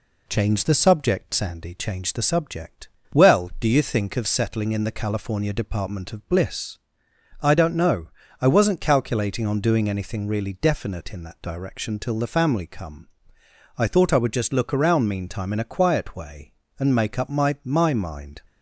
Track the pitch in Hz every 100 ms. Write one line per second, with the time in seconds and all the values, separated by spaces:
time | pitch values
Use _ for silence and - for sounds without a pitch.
0 | _ _ _ - 104 107 - 151 190 165
1 | 127 95 _ - 95 82 87 87 - 92
2 | 92 - - 170 151 80 82 _ - _
3 | _ 139 190 107 90 - 113 131 147 117
4 | 101 - 110 - 113 110 107 110 107 -
5 | 107 107 - 107 104 101 110 110 95 98
6 | 92 107 _ 180 139 - - - _ _
7 | _ _ _ - 143 151 165 165 175 98
8 | 80 _ _ _ 131 165 208 180 - 143
9 | - 110 104 107 110 104 113 113 104 101
10 | 98 107 104 107 98 95 156 143 104 90
11 | - 87 82 - 90 85 95 - - 104
12 | - 110 117 165 165 110 85 - 85 76
13 | - _ _ _ _ _ _ - 113 180
14 | 185 139 117 123 117 131 120 135 160 165
15 | 110 98 90 - 92 107 113 - 180 135
16 | - - 76 73 - _ _ - 139 123
17 | 110 127 131 143 143 143 123 151 165 123
18 | 87 73 71 73 _ _